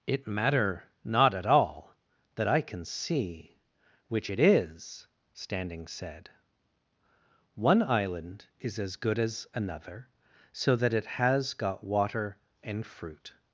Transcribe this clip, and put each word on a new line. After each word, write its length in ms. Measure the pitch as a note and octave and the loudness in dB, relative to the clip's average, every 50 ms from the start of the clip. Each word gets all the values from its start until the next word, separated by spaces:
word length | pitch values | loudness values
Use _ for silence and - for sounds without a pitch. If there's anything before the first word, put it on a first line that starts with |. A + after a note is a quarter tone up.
| _ | _
"It 180 | - B2+ B2+ - | -2 -4 -4 -4
matter 600 | A2 G#2 G#2 A2 C3 C#3+ C3 G#2+ G2 F2+ F#2 - _ _ _ _ | -6 -4 0 2 2 4 4 2 2 0 -4 -10 _ _ _ _
not 300 | A2 A2+ A#2+ C3+ C3 G2 | 0 4 4 4 4 4
at 120 | F#2+ F2+ | 0 2
all, 480 | G#2+ C3+ D3+ A2 D#2+ - D2+ - - _ _ _ _ _ _ _ _ _ | 6 6 6 6 4 -4 -14 -18 -20 _ _ _ _ _ _ _ _ _
that 120 | - A2 | -2 2
I 140 | G2+ B2 D#3 | 2 2 2
can 240 | D3+ - - F2+ E2 | 0 -2 -10 -10 -8
see, 720 | - - - - - E3+ D3 G#2+ F2 E2 D#2+ - - _ _ _ _ _ _ _ _ _ _ _ | -10 -10 -10 -4 -2 -2 0 0 -2 -6 -12 -16 -20 _ _ _ _ _ _ _ _ _ _ _
which 240 | _ A2+ A2 - - | _ -4 -4 -2 -2
it 100 | G2 G2+ | 0 4
is," 680 | C#3+ F#3+ G#3 C3+ F2+ E2 D#2+ E2 - - - - - _ _ _ _ _ | 6 6 6 6 2 0 -10 -16 -18 -18 -18 -18 -20 _ _ _ _ _
Standing 540 | _ - - - G#2 F#2 F#2 F2 E2+ E2 E2 | _ -18 -8 -6 -4 -4 -4 -6 -8 -10 -12
said. 440 | - - - F#2+ E2 D2+ D#2+ E2+ - _ _ _ _ _ _ _ _ _ _ _ _ _ _ _ _ _ _ _ _ _ _ _ _ _ | -12 -10 -10 -10 -10 -10 -14 -18 -20 _ _ _ _ _ _ _ _ _ _ _ _ _ _ _ _ _ _ _ _ _ _ _ _ _
"One 260 | G#2+ G#2 A#2 F#3 A#3 | 0 4 4 4 4
island 680 | G#3+ C3+ B2 G#2+ G2+ F#2+ F2+ E2+ D#2+ F2 F#2+ G2+ - _ _ _ | 4 2 2 2 2 0 -4 -6 -8 -10 -14 -16 -18 _ _ _
is 200 | - A#2+ G2 A2 | -8 -6 -4 -4
as 180 | G2+ F#2+ F#2 | -6 -6 -6
good 220 | - - A2 G#2+ A2+ | -2 -2 0 2 2
as 280 | A2+ A2+ A2 - - _ - | 0 -2 -2 -8 -14 _ -6
another, 540 | A#2+ G#2 F#2 D#2+ - - - F2 A2+ C3 _ _ _ _ _ _ _ _ _ | -4 -4 -4 -6 -8 -10 -14 -14 -14 -16 _ _ _ _ _ _ _ _ _
so 240 | _ - - C#3+ B2+ | _ -2 2 2 2
that 180 | A2+ A#2+ A#2+ | 4 4 2
it 120 | A2+ A2 - | 2 0 -2
has 480 | - - - B2 B2+ C3 C#3 C3+ - | -2 -2 2 2 4 4 2 0 -4
got 300 | - - G#2 G2 F#2+ - | -6 -4 -4 -4 -4 -4
water 540 | - G2 G2+ G#2 G2+ G2+ - A2+ G#2+ G#2 G2 _ _ _ _ _ | -4 0 2 2 2 2 0 -4 -4 -4 -6 _ _ _ _ _
and 240 | - A2 G#2 G#2+ A2 | -10 -6 -6 -6 -6
fruit. 480 | - - - - D#2+ D#2 _ _ - _ _ _ _ | -8 -12 -12 -12 -12 -12 _ _ -20 _ _ _ _